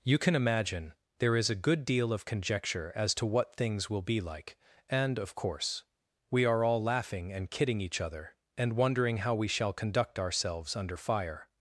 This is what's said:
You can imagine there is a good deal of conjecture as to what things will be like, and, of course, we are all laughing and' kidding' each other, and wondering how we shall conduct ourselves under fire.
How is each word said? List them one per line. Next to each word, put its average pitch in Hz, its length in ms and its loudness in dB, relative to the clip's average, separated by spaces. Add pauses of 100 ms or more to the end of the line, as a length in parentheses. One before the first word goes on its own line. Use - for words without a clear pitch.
You 131 140 4
can 175 180 2
imagine 110 580 0 (260)
there 117 160 4
is 113 160 2
a 101 100 -2
good 151 240 2
deal 120 260 2
of 107 140 -2
conjecture 95 720 -2
as 107 180 2
to - 120 0
what 113 280 2
things 107 340 -2
will 104 140 0
be 113 180 0
like, 80 380 -8 (300)
and, 135 300 0
of 98 180 -8
course, - 480 -4 (460)
we 127 140 4
are 113 200 4
all 117 160 4
laughing 107 520 -2
and' 95 240 -4
kidding' 123 320 2
each - 120 -4
other, 80 360 -6 (200)
and 120 200 0
wondering 123 400 4
how 117 180 0
we 110 140 0
shall 104 240 0
conduct 110 480 -2
ourselves 87 560 -4
under 92 200 -4
fire. 87 520 -2 (120)